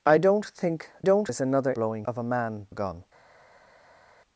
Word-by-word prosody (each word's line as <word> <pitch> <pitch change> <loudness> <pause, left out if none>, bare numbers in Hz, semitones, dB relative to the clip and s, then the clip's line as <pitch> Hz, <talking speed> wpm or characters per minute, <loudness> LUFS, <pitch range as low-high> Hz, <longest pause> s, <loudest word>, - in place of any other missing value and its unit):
I 150 +1 +8
don't 195 +5 +4
think 165 -5 -4
don't 195 +2 +4
is 120 -3 -4
another 135 0 +2
blowing 110 -2 -3
of 125 +1 -5
a 120 - -4
man 115 -4 -3
a - - -22
gun. 95 -2 -7
125 Hz, 165 wpm, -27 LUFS, 110-160 Hz, -, I